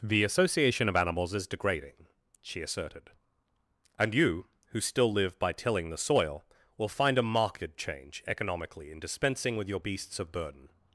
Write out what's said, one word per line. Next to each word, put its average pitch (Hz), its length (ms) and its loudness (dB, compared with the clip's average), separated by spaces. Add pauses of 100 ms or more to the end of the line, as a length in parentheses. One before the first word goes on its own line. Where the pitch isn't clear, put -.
"The 107 200 4
association 131 640 2
of 92 60 -2
animals 87 380 2
is 98 120 -4
degrading," 82 600 -4 (340)
she - 200 -10
asserted. - 500 -8 (880)
"And 110 160 2
you, 113 320 2 (220)
who 110 120 -2
still 117 320 2
live 98 260 2
by 90 140 0
tilling 90 380 -2
the 82 80 -8
soil, 117 480 0 (320)
will 110 100 -2
find 139 300 2
a 123 60 4
marked 110 520 0
change 69 500 -10
economically 82 680 -6
in 80 100 -12
dispensing 123 580 -2
with 101 100 -4
your 98 120 -2
beasts - 420 -6
of 82 140 -8
burden. 71 340 -8 (260)